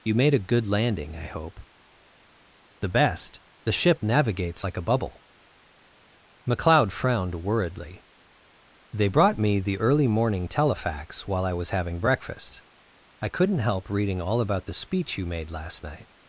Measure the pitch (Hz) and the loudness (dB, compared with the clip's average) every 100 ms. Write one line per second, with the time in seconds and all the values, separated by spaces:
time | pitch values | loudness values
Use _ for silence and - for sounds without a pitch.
0 | 110 110 143 139 92 120 110 101 120 95 | 2 2 4 2 2 0 2 0 0 -2
1 | 76 80 80 - 80 - - - _ _ | -6 -8 -8 -8 -10 -12 -20 -20 _ _
2 | _ _ _ - _ _ _ _ 98 110 | _ _ _ -20 _ _ _ _ 0 2
3 | 139 90 - - _ _ - - 175 165 | 2 0 -6 -10 _ _ -2 2 2 2
4 | 104 127 127 95 87 - 92 95 85 127 | 2 2 2 -2 -4 -4 -4 -4 0 0
5 | 76 - _ - _ _ _ _ _ _ | 0 -10 _ -20 _ _ _ _ _ _
6 | _ _ _ _ - 120 165 160 104 - | _ _ _ _ -4 2 6 6 4 0
7 | 127 117 92 85 90 113 87 87 82 92 | 0 0 -2 -4 -2 0 -2 -6 -14 -16
8 | _ _ _ _ _ _ _ _ _ 104 | _ _ _ _ _ _ _ _ _ 0
9 | 104 131 196 - 107 101 95 98 110 151 | 2 6 4 4 2 2 0 0 2 4
10 | 131 107 113 95 90 - 147 107 101 73 | 2 2 2 0 -2 0 0 0 -4 -6
11 | 80 - - 92 92 87 87 95 85 85 | -8 -10 -4 -2 0 -2 -2 -2 -2 -2
12 | 117 131 - - - - - _ _ _ | -2 -2 -4 -10 -10 -10 -20 _ _ _
13 | _ _ 110 - 190 180 110 95 - 101 | _ _ -6 0 0 2 0 -2 -2 0
14 | 101 92 87 117 101 98 95 98 - 185 | 0 0 0 0 0 -2 -2 -8 -2 -4
15 | 170 - 87 85 78 80 78 - 76 76 | -2 -4 -4 -4 -6 -10 -8 -10 -10 -14
16 | - _ | -18 _